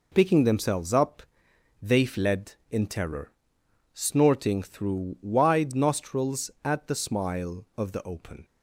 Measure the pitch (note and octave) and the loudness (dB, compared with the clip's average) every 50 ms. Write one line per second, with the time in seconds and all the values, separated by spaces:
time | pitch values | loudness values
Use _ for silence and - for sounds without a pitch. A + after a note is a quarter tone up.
0 | _ _ - F#3+ F#3+ F#3 F#3 D#3 C3 A2+ A2 G2+ - A#2 G2+ F2+ E2+ F2 A2 C3 | _ _ 2 2 4 6 6 4 6 4 2 2 0 -2 -2 -2 -2 2 2 2
1 | D3 - _ - - _ _ _ _ _ _ _ _ _ _ _ - G#2 B2 C3 | 2 2 _ -20 -20 _ _ _ _ _ _ _ _ _ _ _ 0 2 4 4
2 | C3 B2 - G2+ F#2+ G2+ G2 G2 G#2 - - _ _ _ - A2 G#2 G2 - G#2+ | 4 2 -2 0 0 0 0 0 -4 -14 -20 _ _ _ -2 -2 -2 -2 -4 -6
3 | F2+ D#2+ D2+ C#2+ C#2+ _ _ _ _ _ _ _ _ _ _ _ _ _ _ - | -6 -6 -6 -10 -12 _ _ _ _ _ _ _ _ _ _ _ _ _ _ -8
4 | - - - C#3 D3 D3 C#3 B2+ - G#2+ G2+ G2 F2+ - - - G#2 G2 F#2+ F#2+ | -8 -2 2 4 6 6 4 2 0 -2 -2 -2 -4 -8 -10 -6 -4 -4 -2 -4
5 | F#2 F#2 F2+ _ - G2+ G#2+ B2+ D3 D#3+ D#3+ D#3+ D#3 C3+ B2+ C3 C#3+ D3+ C#3+ - | -4 -6 -10 _ -8 -2 2 2 4 4 4 2 0 -2 0 0 0 0 0 -2
6 | - - - C3+ C3 C3+ C3+ C3+ - - _ _ - C#3+ D3+ D3 _ - C#3+ - | -8 -6 -6 -4 -4 -4 -4 -8 -10 -12 _ _ -4 -4 -4 -4 _ -6 -6 -6
7 | - - A2+ G2+ F#2+ F#2 F2+ F2+ F2+ F2 F2 F2+ G2 _ _ - G#2+ G2 F#2+ F#2 | -4 -4 -4 -4 -2 -4 -4 -4 -6 -6 -8 -10 -14 _ _ -6 -6 -6 -6 -10
8 | - F2+ F2+ E2 - - C#2+ B1 - _ _ _ | -10 -10 -12 -12 -12 -18 -18 -20 -20 _ _ _